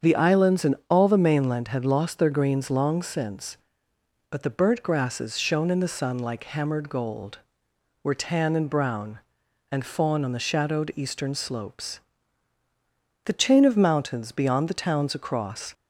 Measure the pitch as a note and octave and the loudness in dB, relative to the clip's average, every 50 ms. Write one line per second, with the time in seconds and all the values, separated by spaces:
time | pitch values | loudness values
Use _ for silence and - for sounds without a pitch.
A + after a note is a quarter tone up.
0 | D#3+ E3 D#3 - D#3 F3 F#3+ G3 F#3+ F#3 F#3 F3+ - D3+ - - _ _ F3+ F3+ | 4 2 2 4 4 4 6 6 6 4 4 2 2 0 0 0 _ _ 4 4
1 | G3 G3 G#3+ G3 F3 D#3+ D3+ C#3+ C3+ B2+ A#2+ A#2+ A#2+ A2 A#2+ C3 B2 C3+ C3+ C#3+ | 6 6 6 6 6 6 4 4 4 2 0 -2 -4 -4 -4 -2 0 2 2 2
2 | E3 E3 - - E3+ D#3 C#3+ D3 C#3 C#3 C3+ C3+ C3 - C3+ C3 C#3 D3 D#3+ F3 | 0 -2 0 0 0 2 2 2 0 2 0 0 -2 -2 0 0 2 0 0 -2
3 | E3+ - - D#3 B2 G#2 G2 F#2+ - - - _ _ _ _ _ _ _ _ _ | -4 -4 -6 -6 -6 -6 -8 -10 -14 -16 -16 _ _ _ _ _ _ _ _ _
4 | _ _ _ _ _ _ - C#3 - C#3+ A2+ - F3+ G3+ A#3+ - - - E3 D3 | _ _ _ _ _ _ -10 -6 -6 -6 0 2 2 2 2 0 0 -2 0 0
5 | B2+ - - - B2 A2 - - - - E3+ D3+ D#3+ F3 F3+ F3+ F3+ E3 - - | 0 -2 -4 -8 -8 -8 -6 -4 -2 0 0 0 0 0 0 0 -2 -2 -4 -4
6 | C#3 B2+ B2 B2 B2 A#2 A#2 A2+ - - - D3 D3 D3+ D#3 D3+ D3 C#3+ - B2+ | -4 -4 -4 -4 -4 -6 -6 -8 -10 -8 -6 -4 -4 -2 -4 -4 -6 -4 -6 -4
7 | A#2+ A2 G#2+ A2+ G2 G2+ - - _ _ _ _ _ _ _ _ _ _ _ _ | -4 -4 -8 -8 -12 -14 -16 -18 _ _ _ _ _ _ _ _ _ _ _ _
8 | _ C#3+ C#3 - - - F3 E3 D#3+ D#3 D#3+ D#3+ D#3 C#3 D3 D3 C#3 B2+ A#2 G#2+ | _ -4 -2 -2 -4 -4 -2 0 0 0 0 0 -2 0 0 0 0 0 -2 -4
9 | G#2 G#2+ A2+ - _ _ _ _ _ _ _ _ _ _ C#3+ C3+ B2+ - - - | -6 -10 -14 -18 _ _ _ _ _ _ _ _ _ _ -6 -6 -6 -6 -2 0
10 | D#3+ D#3 D#3 D3+ C#3+ B2+ B2 A#2+ - - - D#3 D3 D3 D#3 D3+ D3+ D3+ - - | 0 2 2 0 -2 -2 -4 -4 -4 -2 -2 -2 0 0 -2 -2 -4 -4 -6 -8
11 | C#3 C3 - - D3 C3+ C#3+ - - - C3 A#2 G#2 F#2+ _ - - - - - | -8 -8 -6 -6 -6 -6 -6 -6 -6 -6 -8 -8 -8 -10 _ -12 -12 -12 -12 -14
12 | _ _ _ _ _ _ _ _ _ _ _ _ _ _ _ _ _ _ _ _ | _ _ _ _ _ _ _ _ _ _ _ _ _ _ _ _ _ _ _ _
13 | _ _ _ _ _ - F3+ - - - C4+ C4+ C#4 C#4 A#3 G#3 G3 E3+ D#3+ D3 | _ _ _ _ _ -6 -2 -2 4 6 8 8 8 6 6 6 4 6 4 2
14 | C#3 - - A#2+ A2 A2+ - - C#3 C3+ B2+ C3+ D#3 E3 - - - F#3 D#3 D3 | 0 -2 -8 -8 -8 -6 -4 -2 0 2 2 0 0 -2 -4 -4 -2 0 0 0
15 | C#3+ C#3 - D3 - - C#3+ A#2+ G#2+ F#2+ A2+ - - - - _ _ | 0 -2 -4 -8 -6 -4 -4 -4 -4 -6 -10 -12 -14 -14 -16 _ _